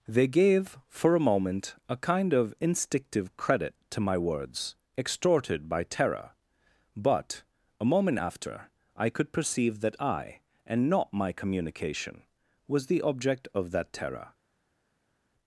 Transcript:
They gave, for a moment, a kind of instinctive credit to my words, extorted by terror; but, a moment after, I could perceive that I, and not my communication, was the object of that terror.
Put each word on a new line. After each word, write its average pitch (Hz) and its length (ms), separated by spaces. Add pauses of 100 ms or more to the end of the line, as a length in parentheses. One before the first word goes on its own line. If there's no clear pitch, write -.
They 120 200
gave, 190 500 (100)
for - 280
a 170 40
moment, 98 560 (120)
a 123 80
kind 180 380
of 120 260
instinctive 139 800
credit 92 380 (160)
to - 80
my 95 180
words, 76 580 (220)
extorted 127 720
by 82 140
terror; 82 480 (640)
but, 107 480 (360)
a 107 60
moment 170 320
after, 87 560 (260)
I 113 120
could - 240
perceive 117 480
that 110 200
I, 80 400 (240)
and 120 240
not 185 240
my 95 200
communication, 87 920 (440)
was 139 200
the 175 140
object 135 520
of 90 180
that 87 220
terror. 64 360 (1200)